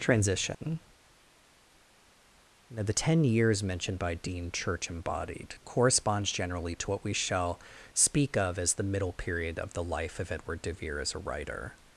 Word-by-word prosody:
Transition 120 - +2 1.9
Now 110 - -6
the 105 +1 0
ten 160 +6 +4
years 115 -3 +4
mentioned 95 0 -3
by 85 -1 -1
Dean 85 +1 -7
Church 85 -2 -2
embodied 85 -1 -6
corresponds 105 -5 +4
generally 90 -4 -3
to 100 - -3
what 100 - -2
we 105 -1 -3
shall 90 -5 0 0.4
speak 140 -6 +6
of 90 -3 +1
as 85 -1 +4
the 110 - -3
middle 100 -2 -2
period 85 -2 -4
of - - -6
the 85 - -3
life 85 -2 -5
of - - -5
Edward - - -6
de - - -4
Vere - - -6
as - - -2
a - - -6
writer. - - -7
95 Hz, 160 wpm, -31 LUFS, 85-110 Hz, 1.9 s, speak